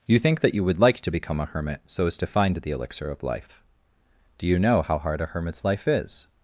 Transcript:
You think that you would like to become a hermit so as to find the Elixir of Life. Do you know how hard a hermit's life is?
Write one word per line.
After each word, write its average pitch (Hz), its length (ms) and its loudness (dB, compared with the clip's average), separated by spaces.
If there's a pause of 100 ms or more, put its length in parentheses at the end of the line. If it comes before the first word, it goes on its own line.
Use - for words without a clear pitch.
You 117 140 4
think 160 220 2
that - 120 2
you 104 100 -2
would 90 160 0
like 123 220 6
to 87 100 -4
become 78 300 -4
a 76 60 -2
hermit 73 400 -6
so - 200 -2
as 85 120 0
to 90 80 -2
find 98 300 2
the 78 140 -6
Elixir 71 400 -6
of 69 140 -8
Life. - 380 -8 (760)
Do - 80 -6
you 90 120 4
know 107 240 4
how 78 160 -2
hard 78 220 -4
a 80 80 -4
hermit's 85 360 -6
life 101 240 0
is? - 400 -2 (160)